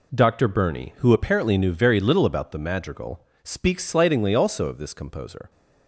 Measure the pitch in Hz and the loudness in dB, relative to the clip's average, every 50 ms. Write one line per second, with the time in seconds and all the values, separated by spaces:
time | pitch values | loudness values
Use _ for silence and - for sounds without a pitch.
0 | _ _ 135 123 123 113 - - 135 107 95 107 95 85 71 64 64 - - - | _ _ 2 2 2 2 4 2 -2 0 2 0 0 0 -2 -6 -10 -12 -10 0
1 | - 120 113 - - - 196 208 151 110 101 95 95 92 85 82 120 123 113 101 | 4 4 4 4 4 0 -2 0 2 2 2 2 2 0 0 2 2 2 4 2
2 | 95 110 151 - 117 92 71 73 67 - - 73 76 82 92 95 - - - - | 2 2 2 2 2 2 0 -2 -6 -6 -10 -8 -6 -6 -6 -6 -6 -10 -12 -12
3 | 57 58 - - _ _ _ _ _ - - - - 180 180 180 - - - 165 | -10 -12 -12 -14 _ _ _ _ _ -16 -14 -2 -2 -2 -2 -2 -8 -2 2 2
4 | 170 175 156 120 104 98 101 123 180 214 - - 90 69 64 65 73 71 - - | 4 4 4 2 2 2 2 2 2 0 0 -4 -4 -4 -4 -8 -10 -12 -10 -12
5 | 73 69 - - 62 - - - - - _ _ _ _ _ _ _ | -14 -12 -10 -12 -12 -12 -14 -18 -20 -20 _ _ _ _ _ _ _